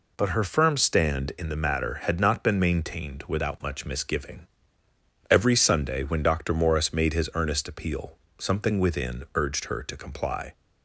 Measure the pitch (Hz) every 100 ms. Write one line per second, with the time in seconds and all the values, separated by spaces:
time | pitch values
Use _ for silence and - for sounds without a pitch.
0 | _ - 98 85 101 - 160 143 - 95
1 | 78 69 69 - 82 78 76 67 60 -
2 | - 87 101 110 113 101 90 87 - 82
3 | 73 67 - 78 76 - 71 69 80 65
4 | - 76 - - - _ _ _ _ _
5 | _ _ _ 104 120 120 - 82 67 67
6 | 69 80 73 80 - 80 82 80 76 80
7 | 80 82 78 85 80 73 - - 82 71
8 | - - _ _ - 98 113 104 92 78
9 | 62 60 - - 71 - - 57 - -
10 | - 67 69 - - _ _ _